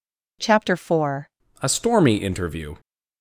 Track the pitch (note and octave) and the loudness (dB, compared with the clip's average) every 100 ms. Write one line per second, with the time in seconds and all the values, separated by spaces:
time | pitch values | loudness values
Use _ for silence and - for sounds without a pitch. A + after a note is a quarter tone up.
0 | _ _ _ _ - G#3+ - F3 - E3 | _ _ _ _ 0 2 2 -4 0 -2
1 | D3 C#3 - _ _ _ C3+ - A#3 A#3 | 0 -4 -10 _ _ _ -4 -2 2 4
2 | C#3+ G#2 F#2+ F2+ F2 D#2+ D2+ D2 _ _ | 4 2 -2 -4 -6 -8 -12 -16 _ _
3 | _ _ | _ _